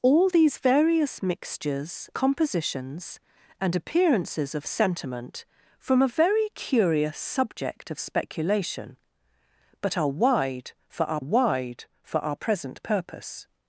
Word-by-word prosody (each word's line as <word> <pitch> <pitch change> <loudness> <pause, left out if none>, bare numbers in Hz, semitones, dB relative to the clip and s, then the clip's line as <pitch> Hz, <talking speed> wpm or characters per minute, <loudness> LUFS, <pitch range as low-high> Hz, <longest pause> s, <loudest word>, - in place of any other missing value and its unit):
All 310 +9 +6
these 320 -5 +5
various 300 +3 +3
mixtures 150 -5 -4
compositions 175 - -1 0.4
and 185 -2 0
appearances 180 - +1
of 150 - -4
sentiment 135 - -2 0.3
from 260 0 +3
a 270 - +6
very 390 - +3
curious 160 - +1
subject 260 -1 -3
of - - -5
speculation, 190 +3 -2 0.8
but - - -1
are 150 - +2
wide 140 - +1 0.2
for 165 - -2
our 155 -1 -2
wide 135 - 0 0.2
for 160 - -2
our 150 -1 -2
present 170 - -3
purpose. 200 -5 -4
190 Hz, 115 wpm, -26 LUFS, -, 0.8 s, All